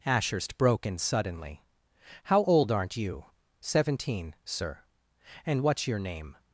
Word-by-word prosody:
Ashurst - - 0
broke 120 -4 +3
in 95 -4 -4
suddenly: 80 -6 -3 0.6
"How 200 +2 +5
old 155 - +5
aren't 100 -2 -1
you?" 105 -6 -6 0.3
"Seventeen, 130 - -1
Sir." - - -5 0.7
"And 140 -4 0
what's 150 -2 +1
your 110 -5 -1
name?" 80 -7 -9
110 Hz, 130 wpm, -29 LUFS, 90-140 Hz, 0.7 s, How